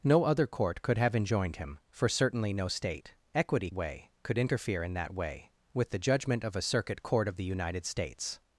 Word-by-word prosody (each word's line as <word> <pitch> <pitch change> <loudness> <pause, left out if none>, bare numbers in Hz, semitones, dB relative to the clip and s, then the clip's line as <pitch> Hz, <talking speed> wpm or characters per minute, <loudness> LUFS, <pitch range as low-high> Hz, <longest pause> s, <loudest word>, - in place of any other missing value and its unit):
No 155 +4 +8
other 155 -1 +4
court - - -1
could 125 -5 +2
have 120 0 +4
enjoined 100 -6 +1
him, 70 -1 -9
for - - +2
certainly 120 -6 +2
no 95 -2 -1
State - - -4 0.2
equity - - +2
way - - -6
could 120 - -1
interfere 120 -7 +1
in 90 +2 -4
that 90 +2 -4
way 85 -6 -6 0.2
with 120 -1 0
the 100 - -2
judgment 130 +2 +2
of 110 -2 -4
a 95 - -1
Circuit - - 0
Court 110 -2 +2
of 105 -3 -3
the 95 - -5
United 90 -1 -3
States. - - -4
105 Hz, 205 wpm, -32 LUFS, 90-125 Hz, 0.2 s, No